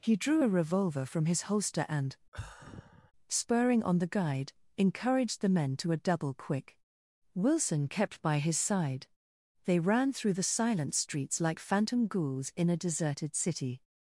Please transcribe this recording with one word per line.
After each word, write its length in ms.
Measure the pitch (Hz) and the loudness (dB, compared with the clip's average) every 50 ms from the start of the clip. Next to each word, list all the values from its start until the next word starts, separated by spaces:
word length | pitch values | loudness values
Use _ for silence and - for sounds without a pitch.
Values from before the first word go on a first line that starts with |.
He 140 | - 226 226 | 4 2 2
drew 280 | 180 - 269 311 320 | 2 4 2 4 4
a 60 | 285 | 4
revolver 580 | 226 190 180 165 151 175 196 202 180 147 139 131 | 4 4 2 2 2 2 2 2 2 0 -2 -4
from 200 | 127 - 170 156 | -2 0 0 2
his 160 | 160 175 - | 2 2 0
holster 440 | - - 208 214 190 - - 175 - - | 0 0 0 0 0 0 -2 -2 -2 0
and, 260 | 156 147 135 135 - _ _ - - - - - - - - - - - - - - - - _ _ - - | -2 -2 -2 -4 -6 _ _ -16 -12 -12 -12 -12 -14 -18 -18 -16 -16 -16 -18 -18 -20 -20 -20 _ _ -20 -12
spurring 560 | _ - - - - 240 233 240 247 247 226 - | _ -6 -6 -2 0 2 2 4 4 4 2 4
on 140 | 180 180 | 2 2
the 100 | 180 185 | 2 0
guide, 460 | 170 - 208 180 151 135 135 139 - _ _ _ _ _ | 0 0 0 0 0 0 -2 -4 -6 _ _ _ _ _
encouraged 640 | - 196 190 - - - 247 262 262 254 220 - - | 2 2 2 2 0 -2 0 2 2 0 -2 -2 0
the 80 | - 196 | 2 2
men 280 | 185 175 147 135 135 | 4 4 2 0 -2
to 160 | - - 170 165 | -2 -2 -2 -2
a 40 | |
double 380 | 151 _ 190 175 160 156 139 127 | 0 _ 0 0 0 0 -6 -6
quick. 420 | - - - 156 131 - - _ _ _ _ _ _ _ _ _ _ _ _ _ | -6 -4 -4 -4 -4 -4 -10 _ _ _ _ _ _ _ _ _ _ _ _ _
Wilson 560 | 185 185 262 320 320 - - 170 147 143 139 | 0 2 2 2 2 0 0 0 0 0 -2
kept 320 | - 196 208 - - - | 0 -2 -2 -2 -4 -4
by 160 | - 160 151 | -2 0 0
his 220 | 147 147 165 160 - | 2 2 0 0 0
side. 480 | - - 208 190 160 135 131 135 - _ _ _ _ _ _ _ _ _ _ _ _ | -2 0 0 0 0 -2 -4 -6 -10 _ _ _ _ _ _ _ _ _ _ _ _
They 140 | - 180 175 | 0 2 2
ran 340 | 160 190 214 247 269 269 254 | 4 2 2 2 2 0 -2
through 220 | - - 214 180 | -2 -2 -2 0
the 80 | 190 185 | 0 -2
silent 500 | - - - 226 233 226 180 143 - - | -2 -2 0 0 0 0 0 -2 -2 -2
streets 480 | - - - - 147 135 - - - | -4 -4 -4 -4 -6 -4 -4 -2 -2
like 180 | 170 160 160 - | 0 -2 -2 -4
phantom 480 | - - 196 202 214 214 247 240 233 | -2 0 0 0 2 2 2 0 0
ghouls 460 | 190 - 196 156 139 131 131 135 - _ | 0 0 0 0 0 -2 -4 -6 -6 _
in 140 | - 170 175 | 0 2 2
a 80 | 175 | 2
deserted 580 | 165 - 175 156 - 170 147 143 - 160 147 - | 0 0 -4 -2 0 -2 -2 -2 -2 -6 -6 -4
city. 460 | - - 190 156 - 147 127 123 131 _ _ _ _ | -2 -2 -2 -2 -2 -4 -6 -6 -8 _ _ _ _